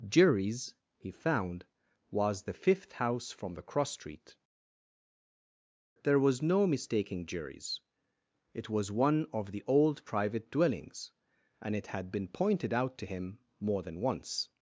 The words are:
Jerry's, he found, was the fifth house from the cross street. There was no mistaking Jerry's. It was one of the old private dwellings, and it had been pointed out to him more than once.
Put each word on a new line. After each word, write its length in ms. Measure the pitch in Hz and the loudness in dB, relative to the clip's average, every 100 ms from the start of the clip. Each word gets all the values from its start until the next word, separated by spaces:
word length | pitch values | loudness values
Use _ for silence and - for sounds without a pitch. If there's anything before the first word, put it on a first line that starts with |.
| 98 | 4
Jerry's, 640 | 147 180 107 98 120 - _ _ _ | 6 6 6 0 -4 -8 _ _ _
he 140 | 95 | -12
found, 540 | - 165 135 92 87 - _ _ _ _ | -4 0 0 -2 -6 -12 _ _ _ _
was 340 | 101 104 98 | 0 0 0
the 120 | - | -6
fifth 380 | - - 185 - | 0 2 2 -2
house 380 | - 120 120 - | -2 0 0 -6
from 220 | - 95 | -8 -8
the 80 | 85 | -8
cross 300 | - 147 143 | -4 -2 -2
street. 440 | - 78 76 - - _ _ _ _ _ _ _ _ _ _ _ _ _ _ _ _ | -6 -12 -12 -18 -20 _ _ _ _ _ _ _ _ _ _ _ _ _ _ _ _
There 160 | 143 143 | 2 4
was 240 | 139 127 | 4 2
no 240 | 156 190 | 2 2
mistaking 600 | 196 135 - 110 98 92 82 | 4 0 0 -2 0 -6 -6
Jerry's. 540 | 87 73 - - - _ _ _ _ _ _ _ | -6 -8 -10 -8 -10 _ _ _ _ _ _ _
It 120 | - 110 | -10 -2
was 240 | 107 101 | -2 0
one 360 | 104 139 156 156 | 2 4 4 0
of 200 | 110 98 | -6 -6
the 120 | 101 - | -8 2
old 360 | 139 156 143 | 4 4 2
private 460 | - 107 104 113 - | -4 0 0 -2 -4
dwellings, 600 | 139 165 90 - - - _ _ _ _ _ | 0 2 0 -8 -16 -18 _ _ _ _ _
and 140 | 110 | -4
it 120 | 107 - | -4 -4
had 240 | 101 92 | -6 -4
been 160 | 101 95 | -4 -4
pointed 460 | - 196 196 104 | -2 0 2 0
out 240 | 117 131 - | 0 -2 -6
to 80 | |
him 360 | 95 95 92 104 _ _ | -8 -6 -6 -10 _ _
more 240 | 104 98 | 0 0
than 160 | 87 82 | -2 -2
once. 500 | 123 80 - - - _ | -2 -2 -6 -8 -8 _